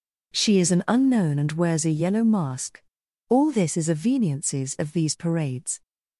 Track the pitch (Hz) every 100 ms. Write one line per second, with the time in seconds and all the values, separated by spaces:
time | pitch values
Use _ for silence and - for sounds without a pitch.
0 | _ _ _ - - 196 170 180 - 233
1 | 269 240 165 143 151 156 175 160 160 151
2 | 170 214 226 214 143 131 - - _ _
3 | _ _ _ 247 311 233 165 180 160 151
4 | 202 269 196 139 - 143 135 - 156 170
5 | 156 - 170 165 147 127 - - _ _
6 | _